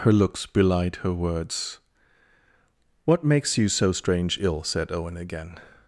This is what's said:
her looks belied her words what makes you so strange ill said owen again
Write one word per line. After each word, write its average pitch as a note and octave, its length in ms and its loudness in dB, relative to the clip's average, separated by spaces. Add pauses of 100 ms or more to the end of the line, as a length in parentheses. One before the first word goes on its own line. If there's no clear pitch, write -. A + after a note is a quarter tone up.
her A#2 100 4
looks G2+ 360 2
belied F2+ 500 2
her F#2 160 -2
words E2+ 640 -6 (1300)
what E3 220 2
makes D3 320 2
you G#2+ 100 4
so G2 240 2
strange F2+ 500 0
ill D#2+ 220 -2
said E2 300 -4
owen E2+ 240 -8
again E2+ 420 -12 (300)